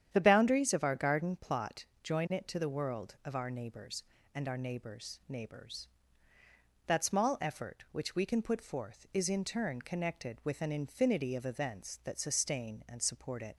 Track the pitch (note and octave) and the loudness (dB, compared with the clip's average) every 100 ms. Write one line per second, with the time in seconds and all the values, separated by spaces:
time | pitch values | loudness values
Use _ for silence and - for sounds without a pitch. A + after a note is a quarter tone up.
0 | _ G3+ F#3+ G3+ A#3 C4 C#4 E3 C#3+ C3+ | _ 6 10 10 8 6 4 2 2 2
1 | C#3+ D3+ E3+ F#3 - C3 G#2+ - - _ | 4 4 2 -4 -2 -2 -2 -8 -18 _
2 | - D#3+ E3+ F#3 - F3 D#3 C#3 C#3 A#2 | -2 0 0 -2 -4 -4 -2 -2 -2 -4
3 | F#2+ - C#3+ C3 B2 B2 A#2 A2+ G2 - | -8 -10 -6 -4 -4 -4 -6 -10 -10 -12
4 | - _ _ C#3+ C3+ B2+ B2+ B2 A#2 G#2+ | -12 _ _ -6 -4 -2 -4 -6 -8 -12
5 | - - - C3 A2 A2+ A2 - - _ | -12 -14 -10 -8 -8 -12 -12 -14 -14 _
6 | _ _ - - - - _ _ - E3 | _ _ -20 -20 -20 -20 _ _ 0 0
7 | - G3 A#3 C#4 D#3+ - A2 - - - | 2 2 2 0 -4 -4 -12 -12 -8 -6
8 | - - G3 A#3 G#3+ A3+ - C#3+ G#2 - | -2 -2 0 0 0 -4 -2 -6 -6 -14
9 | - G3 F3 G3 F#3 A#3 G#3 B2 - F3 | -4 -2 0 0 -2 -2 -2 -4 -4 -2
10 | E3+ - B2 A2 D3 C#3+ D#3 D3 C#3+ - | -2 -4 -10 -4 -4 -2 -2 0 -4 2
11 | B3+ F#3+ C3 B2+ B2+ B2 C#3 G2 - - | 4 4 0 -2 -2 -2 -2 -4 -12 -10
12 | - - D3+ - - C#3 A2+ A2 - A#2+ | -8 -4 -2 0 0 -2 -4 -10 -12 -4
13 | - A#2+ - B2 A2 | -4 -4 -8 -6 -6